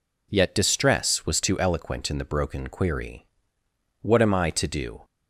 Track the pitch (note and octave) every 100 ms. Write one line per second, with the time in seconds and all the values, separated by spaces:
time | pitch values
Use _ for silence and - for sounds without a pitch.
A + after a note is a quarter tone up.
0 | _ _ _ G2+ F2+ - F#2+ - C#3 F2+
1 | - - - E2 - F#2 F#2 E2 - B1
2 | - C#2+ C#2 D2 C#2+ C#2 C2 - F#2 C#2
3 | A#1 A#1+ _ _ _ _ _ _ _ _
4 | G2 A2+ A2 F#2+ E2 - D#2+ D2+ A#1+ G#1+
5 | - _